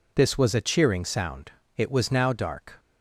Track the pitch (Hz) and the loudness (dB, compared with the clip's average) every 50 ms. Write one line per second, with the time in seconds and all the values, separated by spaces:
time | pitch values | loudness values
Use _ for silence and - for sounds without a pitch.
0 | _ _ _ - 135 - - - 131 110 - 117 - - - 175 160 123 98 90 | _ _ _ 2 2 2 4 2 2 2 2 0 -2 0 2 4 4 4 2 0
1 | 85 - - 117 92 80 69 67 73 - - _ _ _ _ - 113 - 131 127 | -4 -4 -4 -4 -4 -4 -8 -10 -16 -20 -20 _ _ _ _ -4 -4 0 0 0
2 | 113 - 135 127 127 131 127 104 104 82 73 - _ - - - _ _ _ _ | 0 0 0 0 0 0 0 -2 -4 -6 -6 -10 _ -20 -20 -20 _ _ _ _